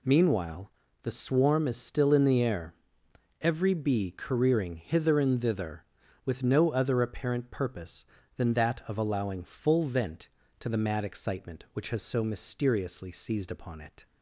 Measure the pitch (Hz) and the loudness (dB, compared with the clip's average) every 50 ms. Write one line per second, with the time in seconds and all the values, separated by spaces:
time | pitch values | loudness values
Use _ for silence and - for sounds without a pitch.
0 | _ 131 135 160 185 170 123 98 87 82 80 87 101 - _ _ _ _ _ _ | _ 4 6 6 6 6 4 2 0 -4 -8 -10 -12 -14 _ _ _ _ _ _
1 | - 117 - - - - 135 127 131 147 151 160 156 135 117 - - - - 151 | -6 -4 -4 -4 -4 0 2 4 4 4 4 2 0 -2 -4 -4 -6 -4 0 2
2 | 143 143 147 143 139 135 131 123 120 117 107 87 82 82 - _ _ _ _ _ | 4 6 6 6 6 4 4 4 2 0 0 -2 -6 -10 -14 _ _ _ _ _
3 | _ _ _ - _ _ _ _ - 170 160 160 185 190 190 165 135 147 131 113 | _ _ _ -20 _ _ _ _ -2 -2 0 2 0 0 0 0 0 0 2 2
4 | 98 90 - - - - 131 120 123 131 127 110 95 87 82 82 - - 160 170 | 0 -2 -6 -10 -6 -2 0 2 4 4 4 2 0 -2 -6 -10 -6 -2 -2 0
5 | 156 160 151 147 143 135 131 123 117 117 104 92 90 78 76 76 _ _ _ _ | 2 4 2 4 4 2 2 2 0 -2 -2 -2 -4 -8 -8 -14 _ _ _ _
6 | _ _ _ _ _ 135 127 127 131 123 131 151 170 165 123 131 131 135 131 123 | _ _ _ _ _ -4 -4 0 2 4 4 4 4 4 2 0 0 2 2 0
7 | 123 120 - - - 123 123 123 120 - - - 139 127 131 - - - - - | 0 -2 -4 -6 -4 -2 -4 -4 -6 -8 -6 -4 -4 -4 -4 -10 -12 -10 -12 -14
8 | - _ - - _ _ _ - 123 120 117 120 113 117 123 - - - 104 104 | -14 _ -20 -20 _ _ _ 0 0 2 2 2 2 0 0 -4 -8 -8 -4 -2
9 | 110 107 104 98 101 101 95 92 87 - - - - 151 160 170 165 139 120 131 | -2 -2 -2 -2 -2 -4 -6 -6 -8 -12 -16 -2 2 2 2 2 2 0 0 -2
10 | 110 85 80 - - _ _ _ _ _ _ _ - 117 110 110 107 107 107 107 | -2 -2 -6 -12 -18 _ _ _ _ _ _ _ -6 -2 -2 0 0 0 0 -2
11 | 101 98 - - - 113 95 92 - - 85 - - _ _ - - - 120 110 | -4 -4 -6 -6 -4 -4 -4 -4 -8 -12 -14 -14 -16 _ _ -8 -6 -4 -4 -4
12 | - - - 117 110 110 107 - - - - - 143 135 120 104 92 87 - - | -2 -2 -2 -2 -2 -2 -2 -4 -4 -6 -4 0 0 2 2 0 -2 -4 -8 -8
13 | 92 92 - - - - 110 104 92 - 90 - - 90 82 78 78 - _ - | -10 -10 -8 -8 -4 -2 -2 -4 -2 -6 -10 -10 -10 -12 -12 -12 -14 -16 _ -20
14 | - _ _ _ | -20 _ _ _